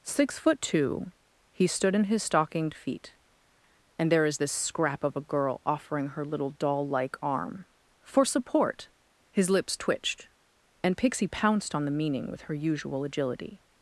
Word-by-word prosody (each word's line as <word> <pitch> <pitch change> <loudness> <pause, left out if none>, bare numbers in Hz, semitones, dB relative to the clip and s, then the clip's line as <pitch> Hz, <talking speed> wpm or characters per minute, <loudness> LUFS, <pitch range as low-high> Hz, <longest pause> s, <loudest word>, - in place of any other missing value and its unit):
Six 285 0 +1
foot 320 -3 +3
two 155 +2 0 0.4
he 185 -3 +3
stood 190 +4 +2
in 210 0 +4
his 215 0 +1
stockinged 155 0 +1
feet, - - -9 0.8
and 165 0 +2
there 160 -2 +6
is 150 -2 0
this 145 -1 0
scrap 150 -3 0
of 145 -1 0
a 140 - -3
girl 140 -3 -1
offering 150 -1 -2
her 150 +1 -6
little 145 -2 -4
doll 145 -1 -1
like 130 -1 -2
arm 185 - -3 0.4
for 275 0 +4
support! 290 +3 +1 0.4
His 195 -3 +3
lips 190 -3 +3
twitched, - - -2 0.5
and 180 +1 +2
Pixie 250 -4 +1
pounced 215 -5 +1
on 145 -1 -1
the 140 - -1
meaning 150 -2 -2
with - - -11
her 155 - -7
usual 145 -2 -2
agility. 145 - -4
155 Hz, 165 wpm, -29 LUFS, 145-195 Hz, 0.8 s, there